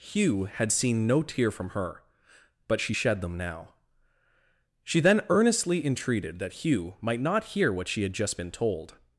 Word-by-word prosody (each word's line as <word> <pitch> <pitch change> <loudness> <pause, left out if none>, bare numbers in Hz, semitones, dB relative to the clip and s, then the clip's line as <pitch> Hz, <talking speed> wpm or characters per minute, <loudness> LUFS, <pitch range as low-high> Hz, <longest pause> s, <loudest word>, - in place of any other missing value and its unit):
Hugh 175 - 0
had 105 +2 0
seen 115 -1 +2
no 130 +7 +4
tear 125 -8 -1
from 90 0 -9
her; - - -6 0.7
but - - +1
she - - -1
shed 105 -3 +1
them 85 0 -6
now. 85 -2 -8 1.1
She 165 - +2
then 195 +5 +6
earnestly 205 -4 +4
entreated 120 - -2
that 90 +1 -8
Hugh 85 +1 0
might 115 +2 -2
not 215 - -1
hear 195 - +3
what 90 0 -5
she 105 - -2
had 95 -1 -3
just 105 0 -2
been 85 0 -9
told. 115 +4 -4
115 Hz, 175 wpm, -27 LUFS, -, 1.1 s, then